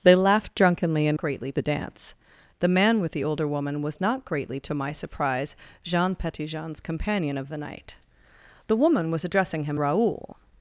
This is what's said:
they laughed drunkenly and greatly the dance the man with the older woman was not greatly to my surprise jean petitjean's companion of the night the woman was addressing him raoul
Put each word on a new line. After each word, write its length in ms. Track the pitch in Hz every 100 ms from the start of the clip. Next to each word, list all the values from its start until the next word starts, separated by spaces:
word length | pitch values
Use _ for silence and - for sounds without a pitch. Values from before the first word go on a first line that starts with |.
they 120 | 180
laughed 400 | 185 190 214 -
drunkenly 520 | - 185 170 170 156 151
and 120 | 151
greatly 360 | 156 135 135
the 80 | 143
dance 520 | 143 147 - - - - _ - _ _
the 80 | 180
man 320 | 180 208 226
with 120 | 165
the 120 | 151
older 220 | 143 151 151
woman 360 | 147 143 147
was 180 | 147 151
not 240 | 190 262
greatly 360 | - 156 - 139
to 140 | -
my 180 | 147 139
surprise 640 | 151 - - 143 127 147 - - -
jean 320 | 165 175 185
petitjean's 640 | 185 165 - 151 156 160 151
companion 560 | - 160 - 208 151 139
of 120 | 139
the 80 | 147
night 400 | 143 - - - _ _ _ - - - -
the 100 | 220
woman 340 | 311 269 160
was 140 | 160
addressing 400 | 175 196 185 160
him 140 | 147 147
raoul 640 | 143 170 226 - - - _ _